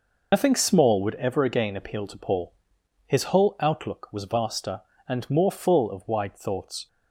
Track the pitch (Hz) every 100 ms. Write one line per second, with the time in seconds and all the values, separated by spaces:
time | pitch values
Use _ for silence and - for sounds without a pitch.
0 | _ _ _ 190 277 254 - 180 131 101
1 | 101 135 127 147 131 120 107 98 - 107
2 | 98 - - 95 85 _ _ _ _ _
3 | _ 135 - 185 202 - 151 156 - -
4 | - 104 101 117 110 - - 92 _ _
5 | - 127 117 143 190 - - 170 110 95
6 | - 110 101 _ - 95 - - - _
7 | _